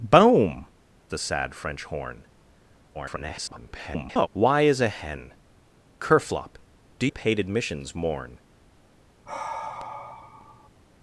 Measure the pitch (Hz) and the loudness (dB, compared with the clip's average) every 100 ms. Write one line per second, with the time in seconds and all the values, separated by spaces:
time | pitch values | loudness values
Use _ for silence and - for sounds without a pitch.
0 | 113 160 226 214 95 65 - _ _ _ | 8 8 10 8 4 0 -14 _ _ _
1 | _ 78 - 76 67 - 78 69 - 76 | _ -8 -4 -4 -4 -6 -8 -8 -8 -8
2 | 64 62 - _ _ _ _ _ _ 73 | -8 -12 -20 _ _ _ _ _ _ -12
3 | 69 - 73 - - - - - - 73 | -10 -8 -8 -10 -12 -14 -16 -14 -8 -8
4 | 67 - - 95 117 147 151 131 117 - | -2 0 0 2 4 6 4 4 0 -2
5 | 78 76 64 - _ _ _ _ _ _ | -10 -12 -14 -20 _ _ _ _ _ _
6 | - 156 - 78 - - - _ _ _ | 2 2 4 -6 -6 -20 -20 _ _ _
7 | 131 - 110 104 92 107 - 73 69 87 | -4 0 0 0 0 -2 -4 -8 -8 -4
8 | 82 71 62 62 _ _ _ _ _ _ | -2 -4 -8 -18 _ _ _ _ _ _
9 | _ _ - - - - - - - - | _ _ -14 -12 -10 -8 -10 -12 -14 -14
10 | - - - - - - - _ _ _ | -16 -20 -20 -20 -20 -20 -20 _ _ _